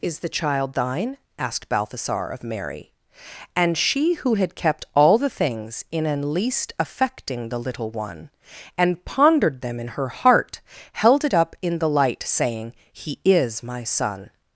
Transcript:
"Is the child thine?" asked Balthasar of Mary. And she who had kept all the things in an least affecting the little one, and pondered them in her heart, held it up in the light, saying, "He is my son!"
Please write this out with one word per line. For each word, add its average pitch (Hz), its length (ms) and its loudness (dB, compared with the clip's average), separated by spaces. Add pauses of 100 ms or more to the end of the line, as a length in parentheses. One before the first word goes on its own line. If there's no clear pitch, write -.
"Is 170 180 -4
the 165 100 -4
child 139 440 -2
thine?" 143 440 -2 (200)
asked - 320 -6
Balthasar 107 600 -2
of 104 140 -8
Mary. 90 480 -8 (640)
And 170 220 2
she 311 380 0
who 247 180 0
had 196 220 0
kept - 300 0 (100)
all 160 240 8
the 269 100 0
things 117 640 -4
in 160 160 -2
an 143 260 -2
least 220 460 -4
affecting 127 720 -4
the 120 100 -4
little 120 320 -6
one, 107 400 -8 (460)
and 180 280 2
pondered 262 560 4
them 120 180 -6
in 120 100 -6
her 135 180 -4
heart, - 540 2 (320)
held 254 300 6
it 262 120 0
up 165 260 2
in 170 160 -2
the 160 120 2
light, 143 340 2
saying, 117 500 -4 (180)
"He - 320 -8
is 151 380 2
my 120 220 -8
son!" 101 480 -4 (240)